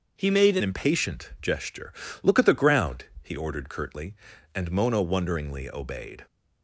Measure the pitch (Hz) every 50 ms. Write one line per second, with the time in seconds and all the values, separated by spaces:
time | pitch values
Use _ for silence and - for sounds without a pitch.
0 | _ _ _ _ - 196 196 196 202 202 185 185 101 98 95 - - 139 170 -
1 | - - 73 62 - - - - - 87 80 - - - - - - - - -
2 | - - - - - 180 196 - 202 - 151 - 135 151 147 127 90 71 62 -
3 | - - - - - - 80 71 78 80 71 73 65 - - - 73 71 - 76
4 | 78 95 107 _ - - - - _ _ _ 92 87 85 87 95 110 123 117 107
5 | 95 85 92 95 90 85 87 78 73 71 69 67 65 64 57 71 67 67 69 60
6 | 57 55 53 55 - _ _ _ _ _ _ _